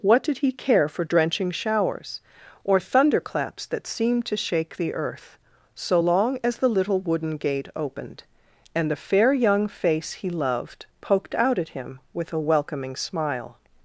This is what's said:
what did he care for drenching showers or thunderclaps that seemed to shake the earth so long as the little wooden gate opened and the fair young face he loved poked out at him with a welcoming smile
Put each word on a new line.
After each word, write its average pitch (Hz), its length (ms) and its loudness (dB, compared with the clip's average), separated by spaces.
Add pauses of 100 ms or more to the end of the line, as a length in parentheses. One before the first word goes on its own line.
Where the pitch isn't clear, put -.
what 226 200 4
did 285 160 -2
he 262 120 0
care 196 360 2
for 165 180 -4
drenching 165 460 2
showers 208 680 -2 (420)
or 190 160 4
thunderclaps 220 880 0
that - 180 -6
seemed 240 400 -2
to - 180 -4
shake - 360 -4
the 165 180 -2
earth - 420 -8 (380)
so - 240 0
long 185 480 2
as 240 140 -2
the 262 100 2
little 196 320 2
wooden 160 380 -2
gate 139 360 -4
opened 131 500 -8 (500)
and 160 160 0
the 151 120 -4
fair 214 300 4
young 214 360 2
face 160 440 0
he - 160 -8
loved 147 560 -4 (160)
poked - 340 0
out 247 240 0
at 160 120 -4
him 131 300 -10 (120)
with - 220 -6
a 160 60 -2
welcoming 147 540 0
smile 127 640 -6 (260)